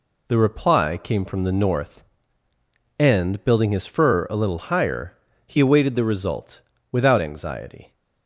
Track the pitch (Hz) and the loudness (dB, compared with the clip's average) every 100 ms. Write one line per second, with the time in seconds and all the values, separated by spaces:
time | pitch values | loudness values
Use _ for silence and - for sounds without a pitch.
0 | _ _ _ 117 110 - - 151 78 85 | _ _ _ 2 2 0 0 2 0 -4
1 | - 107 95 95 92 95 101 78 73 - | -4 -4 -2 -2 -2 0 0 -2 -6 -16
2 | _ _ _ _ _ _ _ _ _ - | _ _ _ _ _ _ _ _ _ 0
3 | 147 101 87 101 - 117 110 98 - - | 2 2 0 -2 0 2 2 -2 -4 0
4 | 151 90 - 107 107 85 - 180 110 60 | 2 2 -2 -4 -2 -4 -4 -2 -2 -4
5 | 73 _ _ _ _ 147 135 147 135 120 | -10 _ _ _ _ 0 4 4 4 0
6 | 113 101 95 65 - - _ _ _ 123 | 0 -2 -4 -6 -10 -20 _ _ _ 0
7 | 131 113 78 76 82 60 57 - - _ | 2 2 0 -8 -10 -10 -12 -18 -20 _
8 | _ _ | _ _